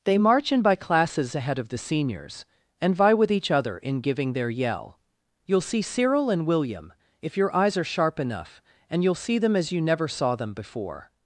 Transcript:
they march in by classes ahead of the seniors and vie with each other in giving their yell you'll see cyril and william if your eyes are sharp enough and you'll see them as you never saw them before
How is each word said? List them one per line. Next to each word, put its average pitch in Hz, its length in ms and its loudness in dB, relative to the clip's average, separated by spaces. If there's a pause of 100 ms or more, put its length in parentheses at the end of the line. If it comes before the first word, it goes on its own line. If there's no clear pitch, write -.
they 196 140 2
march 226 340 4
in 262 100 2
by 202 140 6
classes 160 600 0
ahead 139 240 -2
of 113 100 -8
the 123 80 -6
seniors 117 680 -4 (340)
and 180 160 2
vie 202 180 6
with 214 180 4
each 202 200 0
other 123 260 0
in 135 240 -4
giving 135 320 -2
their 123 160 -2
yell 113 500 -4 (460)
you'll 185 160 2
see 220 200 -2
cyril 262 480 0
and 170 180 0
william 120 460 -2 (280)
if 160 160 -6
your 196 180 0
eyes 196 220 2
are 175 60 0
sharp 160 360 0
enough 113 420 -6 (280)
and 175 140 0
you'll 185 120 2
see 233 220 -2
them 220 180 2
as 170 160 0
you 180 80 -2
never 160 280 0
saw 127 280 -2
them 110 180 -8
before 95 580 -10 (140)